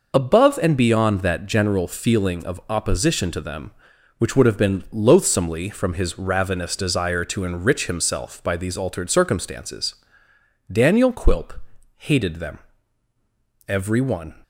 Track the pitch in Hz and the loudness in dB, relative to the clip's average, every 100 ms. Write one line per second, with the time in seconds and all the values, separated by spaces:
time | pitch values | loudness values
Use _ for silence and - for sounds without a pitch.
0 | _ 139 127 214 277 277 165 135 120 110 | _ -2 4 6 6 4 0 4 4 4
1 | 110 98 92 82 95 113 104 98 85 - | 4 2 0 -2 -2 0 2 0 -2 -4
2 | 123 113 95 87 80 90 - 110 - 90 | 0 2 0 -4 -8 -12 -6 -4 0 0
3 | 151 160 90 85 76 76 64 _ _ _ | 0 0 -4 -4 -8 -12 -14 _ _ _
4 | _ _ 92 - 120 104 101 95 - 110 | _ _ 0 4 4 4 0 0 -6 0
5 | 107 180 - - 85 80 95 - 95 90 | 6 6 4 -2 -2 -4 -8 -4 -4 -2
6 | 90 - 95 92 95 90 85 - 92 90 | -6 -4 -2 -2 -2 -4 -6 -6 -4 -2
7 | 87 87 87 - 90 87 98 147 - 87 | -2 -4 -4 -6 -6 -2 0 0 -4 -4
8 | - 76 58 - - 87 90 95 92 - | -4 -4 -8 -8 -6 -4 -6 -6 -8 -8
9 | 87 - 180 98 - 60 - 55 - - | -2 0 0 -2 -4 -12 -12 -8 -10 -10
10 | _ _ _ _ _ _ _ 98 131 226 | _ _ _ _ _ _ _ 2 4 4
11 | 254 233 - 85 - - - - _ _ | 2 4 4 4 -2 -14 -14 -16 _ _
12 | - 143 95 80 76 - _ _ _ _ | 0 0 0 -6 -12 -12 _ _ _ _
13 | _ _ _ _ _ _ - 98 98 113 | _ _ _ _ _ _ -4 -4 0 0
14 | 131 92 82 - | 0 -4 -6 -16